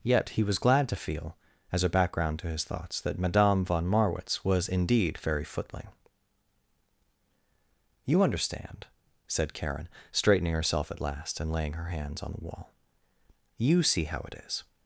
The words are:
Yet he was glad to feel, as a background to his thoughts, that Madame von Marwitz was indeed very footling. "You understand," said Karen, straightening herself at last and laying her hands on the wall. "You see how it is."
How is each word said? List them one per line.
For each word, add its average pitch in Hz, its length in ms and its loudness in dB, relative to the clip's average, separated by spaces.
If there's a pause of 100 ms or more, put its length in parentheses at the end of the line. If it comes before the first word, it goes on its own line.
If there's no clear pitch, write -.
Yet 120 260 2
he - 140 0
was 101 160 0
glad 131 300 4
to - 60 -2
feel, 82 420 -6 (340)
as 90 120 2
a 90 60 2
background 82 500 0
to - 80 -6
his 80 160 -4
thoughts, - 380 -8
that 85 180 -4
Madame 98 440 4
von 87 220 0
Marwitz 92 580 0
was 92 240 2
indeed 90 500 2
very 76 280 -2
footling. - 440 -10 (2250)
"You 175 180 4
understand," - 640 -4 (400)
said - 260 -2
Karen, 76 360 -6 (220)
straightening 85 420 4
herself 80 380 0
at - 100 -8
last 73 380 -6
and 80 120 -2
laying 78 220 -2
her 82 160 -6
hands 73 340 -6
on 73 80 -6
the 78 140 -10
wall. - 280 -12 (840)
"You 156 260 4
see - 220 0
how 76 160 -8
it - 220 -12
is." - 200 -8 (220)